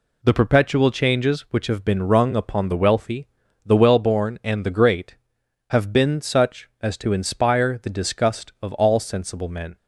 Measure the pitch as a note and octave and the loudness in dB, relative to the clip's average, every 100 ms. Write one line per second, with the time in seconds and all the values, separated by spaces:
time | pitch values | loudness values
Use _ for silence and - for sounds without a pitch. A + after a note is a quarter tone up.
0 | _ _ - A#2 A2 C#3 C3 C#3+ C3 - | _ _ 0 2 4 2 2 0 0 0
1 | C3 B2+ C3 D3 - B2 - G#2 G2+ G2 | -2 0 -2 -4 -6 -6 -4 -4 -2 -2
2 | F#2 A2 A#2+ A#2+ - G#2 F#2+ F2 G2 A2 | 2 2 2 -2 -4 -6 -2 2 2 2
3 | - A#2+ - _ _ _ G#2 G#2+ A#2 B2 | -2 -10 -10 _ _ _ 0 4 6 6
4 | A2 G#2+ G#2+ A#2+ A2 G#2+ G2 F#2 A#2+ F2 | 2 0 -2 -6 -6 -4 -4 2 2 2
5 | - _ _ _ _ _ _ B2 G2+ A#2 | -8 _ _ _ _ _ _ -2 0 0
6 | C#3 D3+ - C3+ B2 - - _ A2 - | 2 -2 -2 0 0 -2 -20 _ -8 -4
7 | A2+ G2 F#2 - A#2+ B2 B2 B2 A2 G2 | -2 -2 -4 -2 0 0 -2 -4 -8 -6
8 | F#2 - A#2 - - _ G2+ G2 G#2+ A2+ | -6 0 -2 -2 -16 _ -12 0 2 2
9 | - G2 F2+ F2 F2+ F2 E2 F2 | -2 -8 -8 -10 -8 -8 -10 -14